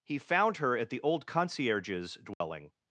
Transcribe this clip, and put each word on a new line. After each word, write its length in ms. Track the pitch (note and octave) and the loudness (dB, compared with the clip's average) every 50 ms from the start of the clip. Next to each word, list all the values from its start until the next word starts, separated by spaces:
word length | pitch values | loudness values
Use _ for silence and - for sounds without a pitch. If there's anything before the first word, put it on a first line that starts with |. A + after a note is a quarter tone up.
| _ | _
"He 140 | - D3 | -4 -6
found 400 | C#3 - - F3 F#3 G#3 A3+ G3+ | -6 0 0 2 4 4 4 2
her 180 | D#3 D#3 B2+ B2 | 2 2 2 2
at 140 | A2+ A#2 - | 2 0 -2
the 100 | C3+ B2 | -4 0
old 260 | - D3 E3 D#3 - | 0 0 0 0 -4
concierge's 880 | - - E3 F3+ F3 - - C#3 A#2 G#2+ G#2 F#2 G#2 F#2+ F2+ F2 F2 - | -2 0 0 0 0 -2 -2 2 2 2 2 0 -2 -4 -4 -4 -8 -10
dwelling. 560 | - - - G2+ _ E2+ D#2 E2 D2+ D2 D2+ _ _ _ _ | -14 -12 -14 -6 _ -6 -6 -6 -10 -12 -16 _ _ _ _